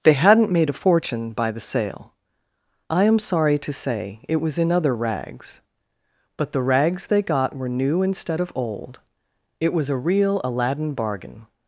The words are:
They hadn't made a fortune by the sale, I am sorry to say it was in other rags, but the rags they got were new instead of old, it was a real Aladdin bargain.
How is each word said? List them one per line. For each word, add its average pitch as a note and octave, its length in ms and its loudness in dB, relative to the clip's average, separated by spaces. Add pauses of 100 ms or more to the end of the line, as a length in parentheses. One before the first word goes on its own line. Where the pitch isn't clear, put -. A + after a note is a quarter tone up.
They D#3 100 8
hadn't F#3+ 380 6
made E3+ 180 2
a - 40 -4
fortune B2 580 0
by A2+ 200 -2
the A2 80 -8
sale, - 520 -4 (800)
I F3+ 140 2
am A3 140 4
sorry D#3 400 2
to D3 120 -6
say A2 560 -6
it D#3+ 100 -2
was D#3 200 -2
in E3 120 0
other E3 240 2
rags, A2+ 680 -6 (720)
but C#3+ 160 -4
the C#3 100 0
rags C#3 460 0
they G#3 140 2
got C#3+ 340 -2
were C3 140 -6
new C3+ 320 0
instead F#3 400 -2
of F3 160 -4
old, A#2+ 420 -6 (640)
it D#3+ 120 2
was D#3 160 0
a C#3 80 0
real G3 460 0
Aladdin C3 520 -2
bargain. A2 500 -6 (220)